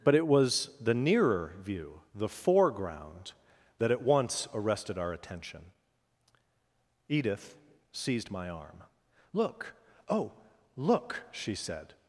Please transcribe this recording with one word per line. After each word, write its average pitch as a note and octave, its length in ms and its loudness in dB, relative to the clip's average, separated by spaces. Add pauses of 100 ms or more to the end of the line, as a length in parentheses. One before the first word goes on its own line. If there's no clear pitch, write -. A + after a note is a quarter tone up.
But C#3+ 120 8
it D#3+ 120 4
was C#3 520 4
the A#2 160 2
nearer A#2+ 640 2
view, F2 420 -8 (140)
the G#2 140 -2
foreground, F#2+ 1040 0 (440)
that A2+ 140 2
at B2 100 0
once C#3 520 2
arrested G#2 440 -2
our F2 160 -2
attention. E2+ 520 -12 (1400)
Edith B2+ 520 -2 (320)
seized A#2+ 400 -4
my F2+ 180 -6
arm. E2+ 340 -12 (500)
"Look, - 400 -4 (340)
oh, F3+ 240 0 (440)
look!" - 560 0
she - 220 -6
said. D#2+ 420 -10 (120)